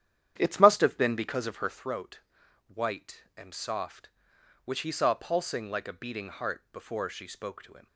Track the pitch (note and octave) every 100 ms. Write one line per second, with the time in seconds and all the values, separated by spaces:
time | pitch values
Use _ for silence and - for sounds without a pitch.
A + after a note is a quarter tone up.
0 | _ _ _ - - - G3+ G#3 D3+ -
1 | A#2+ A2+ G#2+ B2+ A2+ - G2+ - C3 A2+
2 | F2+ - _ _ - _ _ G2+ A2+ G2
3 | - - _ - F#2+ - - G#2+ F2+ -
4 | - _ _ _ _ _ - C3 D3+ -
5 | C#3 A2+ - E3+ - B2+ G#2+ G2+ G2+ F#2
6 | A#2+ A2 G2 - A#2 F2+ _ - - A2
7 | F#2 - F#2 - G#2 - - - -